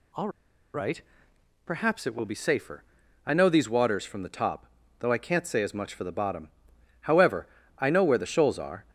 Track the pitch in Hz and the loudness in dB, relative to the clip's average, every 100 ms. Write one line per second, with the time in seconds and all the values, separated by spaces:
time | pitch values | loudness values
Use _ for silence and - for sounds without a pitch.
0 | _ - 202 - _ _ _ 151 208 - | _ -8 -8 -8 _ _ _ -6 -6 -6
1 | _ _ _ _ _ _ - 165 226 214 | _ _ _ _ _ _ -10 -2 -2 -2
2 | - 113 107 107 - 127 - 73 _ _ | -6 -6 -6 -4 0 -2 -2 -18 _ _
3 | _ _ - 156 185 160 110 120 120 98 | _ _ -2 4 6 6 4 2 2 0
4 | - 104 90 - 107 78 - _ _ _ | -4 -10 -10 -4 -4 -4 -14 _ _ _
5 | 120 117 - 170 - 120 101 101 98 - | -2 -2 0 -2 0 -2 -2 -4 -8 -8
6 | 90 87 101 87 78 _ _ _ _ _ | -8 -4 -4 -6 -12 _ _ _ _ _
7 | - 160 175 87 - - _ - 135 180 | 2 6 6 2 -10 -20 _ -4 0 2
8 | 180 117 90 - 143 85 71 90 _ | 4 2 2 2 2 2 -8 -12 _